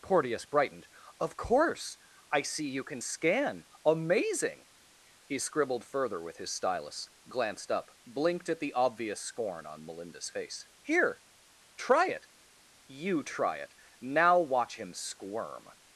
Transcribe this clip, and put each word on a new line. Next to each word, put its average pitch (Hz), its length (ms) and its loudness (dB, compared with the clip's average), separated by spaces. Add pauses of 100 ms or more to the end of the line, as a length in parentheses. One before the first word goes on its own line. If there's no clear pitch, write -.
Porteous 131 460 2
brightened. 147 400 0 (320)
"Of 160 180 -4
course. - 600 2 (340)
I 147 100 4
see 151 260 -4
you 131 160 -4
can 127 200 -8
scan. 160 640 0 (180)
Amazing." 165 840 2 (600)
He 139 120 -4
scribbled 131 460 0
further 110 380 -2
with 82 160 -10
his 92 140 -8
stylus, 82 580 -4 (180)
glanced 110 420 -2
up, 101 220 -2 (140)
blinked 165 440 -2
at 160 100 0
the 143 160 -4
obvious 117 440 2
scorn 90 460 -6
on 78 200 -12
Melinda's 82 440 -10
face. - 400 -10 (140)
"Here. 311 400 2 (540)
Try 330 320 4
it." - 200 -8 (560)
"You 147 380 -2
try 90 340 0
it." 71 180 -10 (240)
Now 165 400 6
watch 127 360 2
him 92 180 -8
squirm! 95 800 -8 (220)